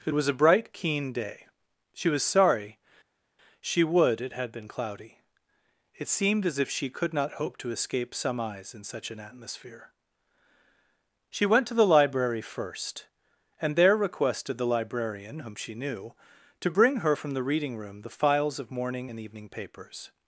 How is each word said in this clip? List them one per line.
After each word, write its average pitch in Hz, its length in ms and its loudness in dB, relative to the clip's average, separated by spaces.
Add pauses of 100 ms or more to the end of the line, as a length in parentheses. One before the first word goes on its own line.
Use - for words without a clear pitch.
It 147 120 -2
was 143 160 2
a 135 40 0
bright 160 380 6
keen 147 400 -4
day; 110 360 -8 (460)
she - 140 -2
was 147 160 2
sorry; 127 560 2 (840)
she - 220 2
would 156 360 4
it 127 140 -6
had 123 180 -6
been 110 160 -12
cloudy. 107 520 -8 (800)
It 143 120 -8
seemed 202 340 0
as 147 140 0
if 160 100 2
she - 220 -4
could 165 240 -4
not 147 260 -2
hope 147 180 -4
to 123 120 -6
escape 123 440 -4
some 123 240 -4
eyes 104 360 -8
in 104 100 -16
such - 260 -10
an 110 80 -10
atmosphere. 117 760 -16 (1400)
She - 160 0
went 220 220 4
to 233 60 -8
the 226 120 6
library 131 560 6
first, - 640 -10 (560)
and 151 140 -2
there 185 200 8
requested 139 640 -2
the 123 80 0
librarian, 113 760 -2
whom 113 160 -10
she - 180 -10
knew, 117 400 -8 (460)
to 180 100 0
bring 233 280 4
her 156 180 2
from 143 160 -6
the 131 120 -2
reading 139 340 -2
room 104 240 -10
the 110 80 -10
files 147 500 2
of 113 100 -10
morning 127 400 -4
and 113 120 -10
evening 107 280 -12
papers. - 640 -12 (180)